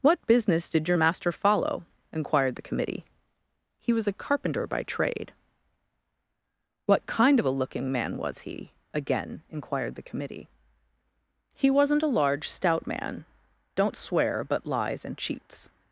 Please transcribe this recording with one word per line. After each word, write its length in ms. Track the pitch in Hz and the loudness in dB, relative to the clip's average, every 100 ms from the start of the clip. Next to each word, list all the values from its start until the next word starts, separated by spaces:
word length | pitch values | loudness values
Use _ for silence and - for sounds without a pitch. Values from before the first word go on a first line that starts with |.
"What 240 | 277 339 | 4 2
business 440 | - 240 202 170 - | 4 4 4 0 2
did 180 | 165 160 | 0 2
your 100 | |
master 380 | 175 160 170 175 | 4 4 2 -4
follow?" 520 | - 202 208 - - 170 _ _ | 0 2 2 0 -4 -8 _ _
inquired 440 | - 147 147 135 123 | -6 0 2 2 -4
the 60 | |
Committee. 420 | - 123 - - - _ _ _ _ _ _ _ | -4 -4 -2 -6 -12 _ _ _ _ _ _ _
"He 140 | - | 0
was 140 | 226 208 | 0 0
a 60 | |
carpenter 540 | - - 285 - 107 - | -4 -2 -2 0 -4 -2
by 180 | 60 | -4
trade." 480 | - - - - - _ _ _ _ _ _ _ _ _ _ _ _ _ _ _ - | -4 -2 -2 -2 -10 _ _ _ _ _ _ _ _ _ _ _ _ _ _ _ 2
"What 200 | 202 - | 2 2
kind 340 | - 254 269 | 4 6 6
of 60 | 143 | 2
a 40 | |
looking 400 | 135 131 127 131 | 0 -2 -4 -4
man 260 | 131 82 - | -2 -2 -4
was 240 | 73 - | -6 -6
he?" 320 | - - - _ _ | -12 -12 -14 _ _
again 480 | 151 143 120 80 151 _ | -6 -2 -2 -4 -12 _
inquired 460 | 156 - 139 120 127 | -12 -6 -4 -4 -8
the 60 | |
Committee. 460 | - 139 143 - - _ _ _ _ _ _ _ _ _ _ | -12 -10 -10 -12 -16 _ _ _ _ _ _ _ _ _ _
"He 180 | _ 269 | _ 2
wasn't 320 | 277 285 294 | 4 4 4
a 40 | 302 | 2
large, 420 | 214 143 143 - | 2 2 0 -4
stout 380 | - 180 165 - | -2 0 0 -2
man, 380 | - - 120 - _ _ _ _ | -6 -6 -8 -14 _ _ _ _
don't 220 | - 208 - | 0 0 -2
swear, 480 | - 170 117 110 | -2 0 2 0
but 220 | 143 143 151 | -2 -4 -2
lies 380 | 131 107 117 | -2 -2 -4
and 140 | - 131 | -8 -8
cheats." 520 | - - _ - - _ _ | -6 -8 _ -20 -20 _ _